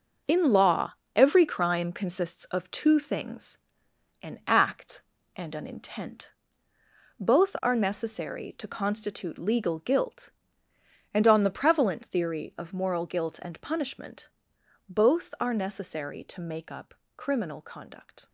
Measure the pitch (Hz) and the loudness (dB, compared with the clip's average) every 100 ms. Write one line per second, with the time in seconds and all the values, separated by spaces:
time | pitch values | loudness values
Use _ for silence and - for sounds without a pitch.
0 | _ _ - 349 320 196 190 165 - - | _ _ 0 2 4 6 6 4 -2 -8
1 | _ - 277 359 320 - 175 175 175 170 | _ 4 6 8 4 2 0 0 -2 -4
2 | 185 175 175 - - 185 - - 302 302 | -2 0 -2 -2 -4 -6 -6 0 4 4
3 | - 175 - - - - _ _ _ _ | 2 -6 -6 -8 -6 -8 _ _ _ _
4 | _ _ - - - 220 113 - - - | _ _ -14 -10 0 2 2 -2 -16 -18
5 | _ _ _ - 160 151 - - - - | _ _ _ -10 -8 -8 -10 -10 -10 -8
6 | 165 - - _ _ _ _ _ _ _ | -10 -10 -14 _ _ _ _ _ _ _
7 | _ _ 196 277 381 - - 247 196 208 | _ _ 4 4 4 0 0 2 0 0
8 | 220 - 151 151 - - - - 202 214 | -4 -4 -6 -8 -10 -10 -12 -4 -4 -2
9 | 208 202 175 - 185 240 175 160 - 262 | -6 -6 -8 -4 -2 0 0 -4 0 0
10 | - - - _ _ _ _ _ _ _ | 0 -8 -20 _ _ _ _ _ _ _
11 | _ 214 220 214 202 - 294 320 220 165 | _ 2 6 6 4 2 2 4 2 0
12 | - 180 170 160 - - 170 185 190 175 | -2 -2 0 -4 -6 -10 -10 -4 -2 -2
13 | 170 175 165 - 175 160 - 320 285 - | -2 -4 -4 -6 -12 -12 -6 -4 -4 -6
14 | - - - _ _ _ _ _ - 185 | -14 -14 -20 _ _ _ _ _ -6 4
15 | 220 339 - - 247 226 190 - 180 160 | 6 4 -2 -6 -2 0 -2 -4 -6 -6
16 | 143 151 - - 170 160 - 135 - - | -6 -10 -12 -10 -6 -8 -10 -14 -14 -20
17 | _ - - 269 170 143 - 156 95 - | _ -10 -4 -2 -2 -8 -12 -14 -14 -18
18 | - - - | -20 -20 -20